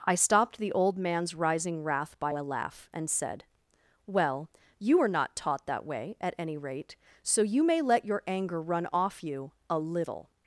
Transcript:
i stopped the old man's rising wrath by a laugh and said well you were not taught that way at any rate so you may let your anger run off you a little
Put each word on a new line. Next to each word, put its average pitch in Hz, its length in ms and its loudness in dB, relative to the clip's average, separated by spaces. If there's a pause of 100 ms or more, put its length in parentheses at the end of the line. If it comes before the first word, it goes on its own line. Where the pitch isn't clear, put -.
i 185 100 4
stopped 214 420 4
the 208 140 -4
old 185 260 2
man's 175 380 -2
rising 160 480 -2
wrath 147 360 -4
by 147 140 -2
a 147 120 -4
laugh - 500 -6
and 160 160 -6
said - 340 -4 (640)
well 160 440 0 (280)
you 262 200 4
were 302 120 6
not 160 280 0
taught 143 300 -2
that 135 200 -4
way 147 360 -6
at 180 160 -4
any 160 200 -4
rate 143 380 -8 (280)
so - 180 2
you 220 220 4
may 330 180 4
let 240 240 4
your 202 220 -2
anger 185 340 -2
run 170 320 -2
off 185 300 -2
you 139 280 -6 (180)
a 165 100 2
little 156 500 -4 (160)